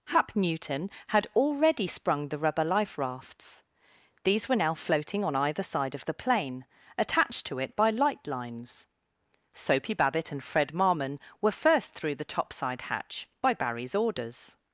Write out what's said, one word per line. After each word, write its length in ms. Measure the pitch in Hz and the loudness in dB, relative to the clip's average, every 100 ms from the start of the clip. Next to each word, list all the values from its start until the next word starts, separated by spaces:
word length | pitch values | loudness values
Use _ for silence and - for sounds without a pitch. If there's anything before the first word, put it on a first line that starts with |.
| - | 2
Hap 280 | 330 - | 0 2
Newton 540 | 208 180 160 - 139 190 - - | 0 0 0 -2 -4 -4 -10 0
had 200 | 214 - | 0 2
already 520 | 214 285 285 320 311 180 | 2 2 4 2 2 -2
sprung 420 | - - 147 147 | -2 0 0 0
the 80 | 147 | 0
rubber 280 | 156 151 | 0 2
life 320 | 160 196 208 - | 2 2 0 -2
rafts. 640 | 131 127 - - - - _ _ _ _ _ _ | -4 -4 -14 -16 -14 -14 _ _ _ _ _ _
These 260 | 190 208 - | 0 0 2
were 80 | 247 | 2
now 160 | 160 | 2
floating 500 | 165 - 151 151 202 | 0 0 0 2 -2
on 120 | 190 | 0
either 280 | 139 143 151 | 2 0 0
side 320 | - 156 135 | -2 -2 -2
of 100 | 131 | -4
the 80 | - | -6
plane, 520 | - 247 233 139 127 127 _ - - | -4 0 0 0 -8 -12 _ -12 -4
attached 480 | - - - - - | 0 2 2 -2 -4
to 120 | 127 | -4
it 160 | 131 | -4
by 140 | - 220 | 2 2
light 380 | 220 285 - - | 4 0 0 -6
lines. 600 | 127 120 117 120 - - _ _ _ _ _ _ | -6 -6 -10 -10 -10 -12 _ _ _ _ _ _
Soapy 400 | - - 135 - | -6 2 2 2
Babbitt 380 | 208 139 160 156 | 2 2 2 -2
and 120 | 143 | -8
Fred 300 | - 160 147 | 0 0 2
Marmon 460 | 160 190 170 135 143 - - | 2 4 4 0 -6 -12 -2
were 120 | 214 | -2
first 440 | - 311 311 - | 2 4 4 2
through 220 | - 156 139 | -6 -4 -4
the 140 | 156 | -4
topside 520 | - - - 131 127 | -4 -4 -4 -4 -4
hatch, 460 | - 113 - - - _ | -4 -6 -6 -12 -12 _
by 140 | 262 | 0
Barry's 420 | - 123 117 127 202 | 2 -2 -2 -2 0
orders. 640 | 233 156 117 120 - - _ | 0 -2 -8 -10 -16 -18 _